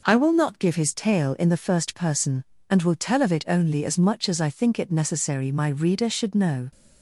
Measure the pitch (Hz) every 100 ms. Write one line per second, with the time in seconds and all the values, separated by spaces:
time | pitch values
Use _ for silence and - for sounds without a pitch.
0 | - 233 302 330 302 - 185 160 151 -
1 | 220 196 139 - 175 170 - 175 - -
2 | 170 147 147 131 - - - 190 170 165
3 | - 262 233 160 - 175 165 147 147 160
4 | 185 214 - 165 151 - 240 220 - 160
5 | 156 156 - 135 135 143 147 139 170 190
6 | 233 - 220 208 185 135 127 _ _ _